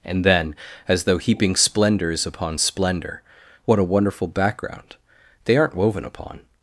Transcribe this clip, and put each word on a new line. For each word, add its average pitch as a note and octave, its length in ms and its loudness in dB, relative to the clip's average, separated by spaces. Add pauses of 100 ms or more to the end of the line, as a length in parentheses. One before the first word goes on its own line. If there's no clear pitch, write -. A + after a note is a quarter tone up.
And F2+ 200 -2
then, E2+ 320 4 (320)
as F#2 160 2
though F#2 140 2
heaping F#2+ 400 0
splendors G2 680 0
upon D#2+ 320 -6
splendor, F2+ 640 -4 (440)
what G#2+ 140 4
a G2 40 4
wonderful F#2+ 440 2
background - 680 -4 (500)
they A#2 120 4
aren't D#3 180 0
woven F#2+ 300 0
upon - 360 -14 (220)